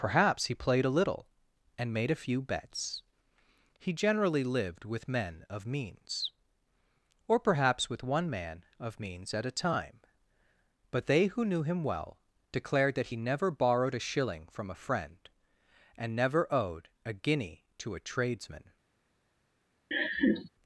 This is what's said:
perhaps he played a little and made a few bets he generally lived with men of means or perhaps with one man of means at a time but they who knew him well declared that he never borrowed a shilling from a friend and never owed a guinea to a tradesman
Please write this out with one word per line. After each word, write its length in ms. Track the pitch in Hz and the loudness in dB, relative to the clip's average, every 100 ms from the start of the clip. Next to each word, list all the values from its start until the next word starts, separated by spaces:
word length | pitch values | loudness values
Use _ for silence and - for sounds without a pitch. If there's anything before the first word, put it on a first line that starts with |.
perhaps 440 | 101 135 196 - | 4 4 4 2
he 100 | - | -4
played 280 | 120 - 127 | -2 2 4
a 140 | 131 143 | 4 2
little 300 | 196 - - _ _ _ _ - | 0 -2 -10 _ _ _ _ -6
and 160 | 120 | -2
made 160 | 110 120 | 0 0
a 160 | 156 | -2
few 160 | - 123 | 0 -2
bets 600 | 135 85 - - - - _ _ _ _ _ _ _ _ | -2 -6 -4 -8 -8 -8 _ _ _ _ _ _ _ _
he 140 | - | -6
generally 500 | 165 208 214 196 151 | 0 2 4 4 2
lived 400 | 127 127 92 87 | 2 0 0 -4
with 240 | 104 113 - | -6 -6 -2
men 380 | 127 92 80 - | -2 -2 -8 -10
of 200 | 104 104 | -8 -4
means 640 | 143 107 - - - - _ _ _ _ _ _ _ _ _ - | -4 -6 -12 -10 -6 -6 _ _ _ _ _ _ _ _ _ 2
or 120 | 226 | 2
perhaps 480 | - 151 131 - - | 4 4 4 4 -2
with 140 | 120 | -4
one 260 | 127 147 175 | 0 0 0
man 380 | 104 82 82 _ _ | -4 -6 -10 _ _
of 200 | 120 - | -10 -6
means 320 | 101 90 95 | -10 -8 -6
at 100 | 107 | -4
a 60 | 127 | -4
time 480 | - - 143 85 - _ _ _ _ _ _ _ _ _ | -2 0 -2 -4 -16 _ _ _ _ _ _ _ _ _
but 160 | 127 | -4
they 220 | - 147 196 | 4 4 4
who 180 | 240 | 2
knew 160 | 220 170 | 0 0
him 220 | 151 175 | 0 0
well 340 | 139 82 - - _ _ _ | 0 -2 -6 -14 _ _ _
declared 440 | 131 - 139 139 | -6 0 2 4
that 180 | 135 120 | 2 -4
he 60 | 117 | -4
never 340 | 117 143 190 | -2 0 0
borrowed 420 | 147 123 120 131 | 2 4 4 2
a 60 | 120 | -2
shilling 480 | - 147 123 82 82 | -2 0 -2 -4 -10
from 220 | - 98 | -10 -8
a 100 | 92 | -8
friend 480 | - 117 76 85 - _ _ _ _ _ _ - | -2 -2 -2 -14 -20 _ _ _ _ _ _ -8
and 180 | 117 | -4
never 320 | 113 131 156 170 | 0 2 2 2
owed 380 | 139 98 82 - _ | 0 0 -6 -14 _
a 80 | 117 | -12
guinea 520 | 101 - 151 92 82 _ - | -4 0 0 -2 -10 _ -12
to 160 | 117 | -8
a 60 | 87 | -8
tradesman 680 | - - 123 120 - 76 - _ _ _ _ _ _ _ _ _ _ _ _ - - - - 508 - _ | -4 -2 -2 -2 -8 -16 -18 _ _ _ _ _ _ _ _ _ _ _ _ -2 -2 2 2 2 -6 _